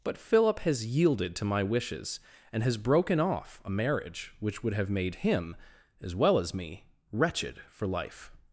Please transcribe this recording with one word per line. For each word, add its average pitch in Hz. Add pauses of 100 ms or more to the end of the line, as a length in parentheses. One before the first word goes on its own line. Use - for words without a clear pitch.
But -
Philip 220
has 131
yielded 117
to -
my 101
wishes, 101 (320)
and 110
has 120
broken 151
off 160
a 98
marriage 104
which 107
would 110
have 101
made 92
him, 90 (440)
as 87
well 151
as 87
me, 85 (240)
wretched 110 (100)
for -
life. 87 (220)